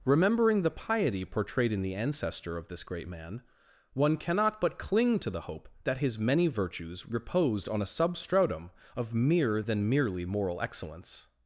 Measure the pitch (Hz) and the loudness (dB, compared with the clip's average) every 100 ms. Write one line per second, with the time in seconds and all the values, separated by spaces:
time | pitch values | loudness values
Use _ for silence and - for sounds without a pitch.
0 | - 147 190 226 226 214 165 - - 226 | 6 6 6 6 4 4 2 -2 -2 2
1 | 156 98 92 107 101 - 120 104 95 92 | 2 0 -2 -2 0 2 2 2 0 -2
2 | 123 147 82 - 87 85 82 87 - 87 | -2 -2 -4 -4 -6 -8 -8 -12 -8 -8
3 | 82 85 82 117 _ _ _ _ _ 127 | -8 -10 -10 -12 _ _ _ _ _ 0
4 | 147 156 - 185 214 208 170 - - 208 | 0 0 0 0 0 0 -2 -2 0 2
5 | 240 220 - 87 - 78 - - - 123 | 4 2 -2 -6 -8 -10 -12 -8 -4 0
6 | 135 110 110 151 175 110 90 - 82 87 | -2 0 2 2 2 0 -2 -4 -8 -10
7 | - 113 - 180 151 107 - 104 101 - | -6 -6 -2 0 2 0 -2 -2 -2 0
8 | 170 175 - 190 175 80 87 - - - | 0 -2 0 2 2 -2 -8 -18 -12 -8
9 | 113 113 131 175 131 107 107 107 104 139 | -2 2 4 4 4 2 0 0 2 2
10 | 123 90 87 101 98 87 120 - 80 82 | 2 -2 -2 0 0 -2 -4 -6 -8 -10
11 | - - - _ | -10 -12 -14 _